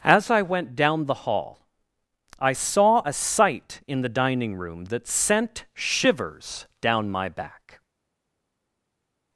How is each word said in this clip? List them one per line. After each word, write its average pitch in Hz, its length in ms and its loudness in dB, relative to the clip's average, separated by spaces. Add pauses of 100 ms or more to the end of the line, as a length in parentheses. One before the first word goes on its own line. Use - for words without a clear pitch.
As 190 280 6
I 220 100 4
went 170 340 -4
down 151 300 2
the 135 220 -4
hall 101 320 -4 (800)
I 135 140 0
saw 214 500 2
a 147 100 -4
sight - 760 0
in 131 140 -2
the 127 60 -2
dining 123 460 0
room 87 300 -10
that 117 240 -6
sent - 560 0 (100)
shivers - 920 -4 (140)
down 113 300 0
my 95 180 -4
back. - 520 -14 (1600)